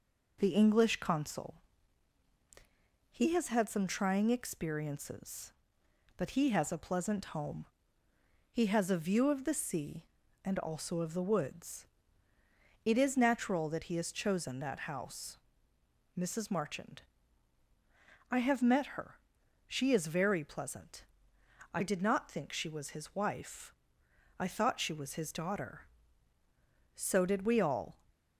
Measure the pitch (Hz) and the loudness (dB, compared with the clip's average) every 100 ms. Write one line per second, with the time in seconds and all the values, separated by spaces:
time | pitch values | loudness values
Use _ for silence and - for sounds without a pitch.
0 | _ _ _ - 202 165 214 214 226 - | _ _ _ -2 2 6 8 8 4 2
1 | - 160 147 - - 165 _ _ _ _ | 0 -2 -2 -8 -10 -14 _ _ _ _
2 | _ _ _ _ _ - - _ _ _ | _ _ _ _ _ -20 -20 _ _ _
3 | _ - 247 349 - 233 214 214 190 - | _ 0 2 2 2 0 2 0 -2 0
4 | 190 196 214 247 - - 165 151 151 143 | 0 2 2 0 -4 -6 -4 -2 -4 -6
5 | - - - - - _ _ _ _ _ | -8 -12 -12 -14 -16 _ _ _ _ _
6 | _ - 175 262 285 196 147 165 - 180 | _ -8 -2 2 4 2 2 -4 -2 -2
7 | 180 202 - 160 147 - 156 _ _ _ | 0 -4 -4 -6 -6 -8 -12 _ _ _
8 | _ _ _ _ _ - 220 220 185 180 | _ _ _ _ _ 0 4 4 4 0
9 | 160 208 277 277 269 302 - 170 143 165 | 2 4 4 2 0 -2 -2 -4 -4 -10
10 | - _ _ _ 190 190 160 160 - 170 | -16 _ _ _ -4 -2 -2 -6 -4 -4
11 | 165 175 180 214 131 165 - - - _ | -2 -2 2 2 0 -8 -14 -16 -18 _
12 | _ _ _ _ _ _ _ _ 220 226 | _ _ _ _ _ _ _ _ 2 4
13 | 277 262 233 233 - 180 156 160 - 170 | 4 6 4 4 0 -2 0 -4 -2 -4
14 | 170 - 208 185 147 127 143 131 - 139 | -4 -4 0 0 -2 -6 -6 -6 -8 -8
15 | - - - - _ _ _ _ _ _ | -8 -12 -14 -16 _ _ _ _ _ _
16 | _ - 180 - 208 175 143 - - - | _ -6 -4 -4 -4 -4 -4 -10 -12 -20
17 | - _ _ _ _ _ _ _ _ _ | -20 _ _ _ _ _ _ _ _ _
18 | - - _ 254 240 262 240 269 - - | -20 -20 _ 2 4 4 6 6 2 -10
19 | - - _ _ _ _ _ - 262 233 | -12 -18 _ _ _ _ _ -2 4 4
20 | 156 175 202 180 147 - 131 104 82 - | 2 2 2 2 -2 -8 -8 -10 -14 -20
21 | - _ _ _ _ - - - 185 190 | -20 _ _ _ _ -20 -8 -4 -2 0
22 | 202 262 - - 139 - 160 156 139 156 | 2 2 0 -10 -8 -6 -6 -6 -8 -12
23 | - 190 208 123 - - - _ _ _ | -8 -2 -2 -2 -10 -14 -18 _ _ _
24 | _ _ _ - 185 - 214 - - 151 | _ _ _ -6 -6 0 0 0 -4 -4
25 | 139 - 156 - 165 202 120 80 - _ | -6 -6 -6 -6 -6 -4 -6 -12 -20 _
26 | _ _ _ _ _ _ _ _ _ - | _ _ _ _ _ _ _ _ _ -10
27 | - 196 180 196 196 233 160 117 82 - | 2 2 4 0 2 2 2 0 -4 -14
28 | _ _ _ | _ _ _